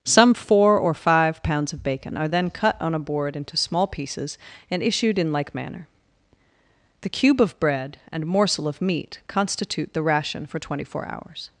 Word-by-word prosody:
Some 235 +2 +8
four 210 -2 +5
or 170 -5 +1
five 160 0 +3
pounds 150 -1 -1
of - - -11
bacon 135 -1 -5
are 155 - -1
then 175 +2 0
cut 220 +5 +1
on 165 0 -1
a - - -1
board 145 -1 -4
into 145 +1 -9
small 170 +3 +2
pieces 140 -4 -8 0.3
and 180 - -1
issued 220 -2 +1
in 165 -3 0
like 145 -1 -3
manner. 185 -6 -9 1.1
The - - -5
cube 275 0 +4
of 225 -8 +2
bread 140 -3 -1
and 160 -1 -5
morsel 185 -3 +2
of 145 -1 -6
meat 185 -4 -3
constitute 195 -4 -2
the 160 - -2
ration 150 -2 0
for 160 - -7
twenty 145 -1 -6
four - - -8
hours. - - -11
160 Hz, 185 wpm, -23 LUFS, 150-195 Hz, 1.1 s, Some